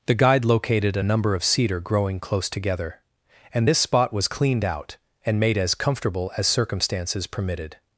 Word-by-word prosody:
The 125 - +3
guide 130 +1 +5
located 110 -3 +1
a 100 - -1
number 105 +1 +1
of 90 - -5
cedar 95 -5 +2
growing 100 -1 -1
close 95 0 -3
together, 95 -5 -5 0.5
and 120 +3 +2
this 155 +1 +5
spot 125 -1 +3
was 100 -3 0
cleaned 130 -6 0
out 85 -7 -6 0.3
and 105 -1 0
made 110 0 +2
as 95 -2 +2
comfortable 105 -10 -3
as 100 -2 0
circumstances 95 -4 0
permitted. 85 -6 -7
105 Hz, 175 wpm, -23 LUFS, 95-115 Hz, 0.5 s, guide